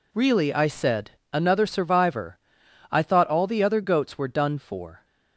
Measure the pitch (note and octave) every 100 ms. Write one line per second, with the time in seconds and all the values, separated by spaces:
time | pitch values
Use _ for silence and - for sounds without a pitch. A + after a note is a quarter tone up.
0 | _ G#3 C4+ A3+ D3 C3 D3+ - C#3+ A2
1 | G#2 _ _ D3 F3 F#3+ G#3+ - E3+ F3+
2 | F3+ B2+ E2+ - _ _ _ _ - D3+
3 | D#3+ F3+ F3 D#3 F#3+ A3 G3 A3 F#3+ E3
4 | C3 - C3+ D3+ D3 D3 _ F#2+ E2+ D#2+
5 | _ _ _